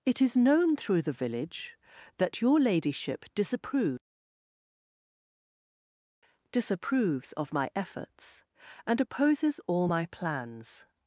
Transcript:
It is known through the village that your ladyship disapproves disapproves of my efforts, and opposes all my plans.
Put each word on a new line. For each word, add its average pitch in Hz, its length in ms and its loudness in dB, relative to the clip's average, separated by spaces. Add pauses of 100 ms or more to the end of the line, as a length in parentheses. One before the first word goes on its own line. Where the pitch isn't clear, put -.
It 247 160 0
is 262 160 4
known 294 400 6
through 180 280 0
the 139 120 -2
village 123 640 -6 (400)
that - 240 -2
your 269 180 4
ladyship 165 680 0 (100)
disapproves 208 640 -2 (2500)
disapproves 208 840 -2
of 151 200 -6
my 139 220 0
efforts, - 680 -10 (440)
and 226 120 0
opposes 294 680 0
all 175 200 0
my 170 220 0
plans. 120 840 -8 (180)